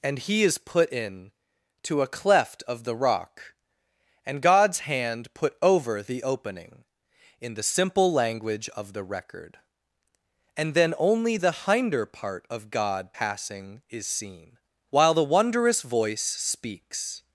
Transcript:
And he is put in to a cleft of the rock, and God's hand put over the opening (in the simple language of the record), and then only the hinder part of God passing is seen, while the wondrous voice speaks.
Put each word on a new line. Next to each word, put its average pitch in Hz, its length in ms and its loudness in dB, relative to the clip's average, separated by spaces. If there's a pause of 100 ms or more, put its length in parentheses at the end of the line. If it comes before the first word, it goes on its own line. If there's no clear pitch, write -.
And 139 160 -4
he 214 240 2
is 180 140 4
put - 360 2
in 101 400 -8 (500)
to 147 200 0
a 131 60 2
cleft - 600 2
of 117 160 -8
the 117 120 -4
rock, 113 580 -2 (680)
and 139 180 -8
God's 190 380 4
hand 120 540 -4
put - 280 -2
over 123 400 4
the 123 220 -6
opening 107 600 -6 (540)
(in 120 160 -10
the 107 80 -8
simple 185 480 2
language 113 600 -2
of 101 240 -12
the 101 100 -8
record), 92 540 -12 (960)
and 156 180 -4
then 165 240 4
only 226 380 2
the 180 160 2
hinder 196 540 0
part - 440 -10
of 110 220 -12
God 98 420 -4
passing 101 720 -8 (100)
is 110 160 -10
seen, 92 520 -10 (320)
while 160 240 4
the 160 100 4
wondrous 226 560 2
voice 110 440 -2
speaks. - 960 -8 (140)